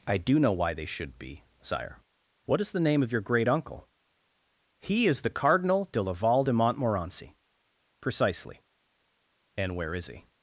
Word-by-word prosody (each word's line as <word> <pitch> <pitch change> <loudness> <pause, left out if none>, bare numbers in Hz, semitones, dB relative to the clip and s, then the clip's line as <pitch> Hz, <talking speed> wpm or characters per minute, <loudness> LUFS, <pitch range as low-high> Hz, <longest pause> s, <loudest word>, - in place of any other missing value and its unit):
'I 100 - +2
do 130 - +3
know 145 - +5
why 85 -3 0
they 80 0 -9
should - - -8
be, 65 +2 -15 0.2
Sire.' - - -6 0.5
'What - - +1
is 210 - -2
the 190 - -2
name 150 -3 +4
of 125 - -4
your 115 -2 0
great 115 +3 +1
uncle?' 150 +5 -1 0.9
'He 215 +5 +1
is 140 - +3
the - - -1
Cardinal 185 +6 +3
de 115 - 0
Laval 110 +8 +2
de 135 -1 +1
Montmorency.' 115 -6 0 0.7
'Precisely. - - -1 1.0
And 95 -2 -3
where 85 -2 -5
is 90 -1 -3
he?' - - -16
115 Hz, 165 wpm, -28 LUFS, 90-150 Hz, 1.0 s, know